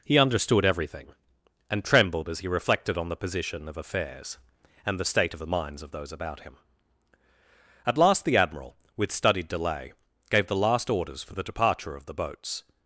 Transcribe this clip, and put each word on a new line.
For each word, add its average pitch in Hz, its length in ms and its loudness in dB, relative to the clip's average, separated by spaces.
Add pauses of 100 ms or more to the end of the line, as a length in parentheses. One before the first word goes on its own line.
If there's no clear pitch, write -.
He 147 140 4
understood 120 480 4
everything, 85 440 0 (600)
and 101 140 -2
trembled 85 440 4
as 82 120 -6
he 92 80 -8
reflected 90 500 0
on 85 120 -4
the 85 60 -4
position 85 520 -6
of 78 100 -10
affairs, 73 600 -8 (480)
and 98 140 -2
the 90 60 -2
state 87 300 0
of 78 80 -12
the 78 80 -8
minds 76 360 -4
of 73 80 -14
those 73 220 -10
about 78 280 -10
him. - 160 -20 (1300)
At 120 140 0
last 180 260 6
the 131 120 2
admiral, 76 380 0 (220)
with 104 140 -2
studied 95 380 2
delay, 82 440 -4 (360)
gave 104 180 2
the 98 100 -2
last 113 340 2
orders 80 320 -4
for 92 120 -16
the 92 80 -6
departure 92 520 -2
of 69 100 -16
the - 100 -14
boats. - 480 -8 (220)